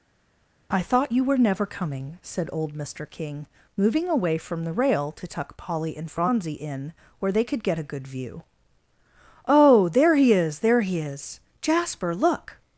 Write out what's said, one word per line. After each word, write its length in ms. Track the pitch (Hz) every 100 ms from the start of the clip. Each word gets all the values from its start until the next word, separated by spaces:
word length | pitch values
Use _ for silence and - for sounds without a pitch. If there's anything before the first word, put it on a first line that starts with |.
| _ _ _ _ _ _ _
"I 80 | 190
thought 300 | 175 247 285
you 140 | 240 262
were 120 | 277
never 280 | 226 190 202
coming," 520 | - 165 135 135 170
said 260 | - - 165
old 240 | 160 156
Mister 320 | 151 147 - 208
King, 400 | - 151 147 147 _ _ -
moving 320 | 202 302 359
away 300 | 302 175 160
from 260 | - 165
the 80 | 165
rail 400 | 170 269 160 147
to 160 | - 175
tuck 300 | - - -
Polly 400 | - 165 160 -
and 120 | 160
Phronsie 460 | - 180 240 165
in 400 | 151 151 135 143 - _ _
where 100 | 196
they 120 | 202
could 200 | 233 262
get 160 | 202 165
a 100 | 143
good 180 | 139 135
view. 360 | 131 127 170 - _ _ _ _ _ _ _ - _ -
"Oh, 420 | 294 294 233 175
there 260 | 202 330
he 160 | 294 262
is 280 | 196 165 147
there 220 | 226 240
he 180 | 190 175
is 420 | 151 139 - - _ _
Jasper, 560 | - 330 339 - 175
look!" 440 | 175 330 - - - _